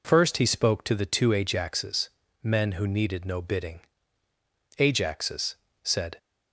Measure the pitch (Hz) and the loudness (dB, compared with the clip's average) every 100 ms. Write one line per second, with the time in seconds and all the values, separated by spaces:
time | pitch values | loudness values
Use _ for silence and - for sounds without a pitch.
0 | - 165 175 - 127 - 117 110 - 107 | 6 4 4 2 0 2 2 2 -2 -2
1 | 101 - 123 104 101 92 85 - - - | 0 2 2 2 0 -2 -4 -6 -6 -6
2 | - _ _ _ 113 110 107 90 101 101 | -6 _ _ _ 0 0 0 0 -2 0
3 | 107 92 92 90 87 95 85 82 _ _ | 0 -2 -6 -8 -4 -4 -4 -12 _ _
4 | _ _ _ _ _ _ _ - 143 127 | _ _ _ _ _ _ _ 0 2 2
5 | 85 78 - - - - _ _ - - | -2 -4 -8 -6 -8 -10 _ _ -4 -4
6 | 85 - _ _ _ | -4 -10 _ _ _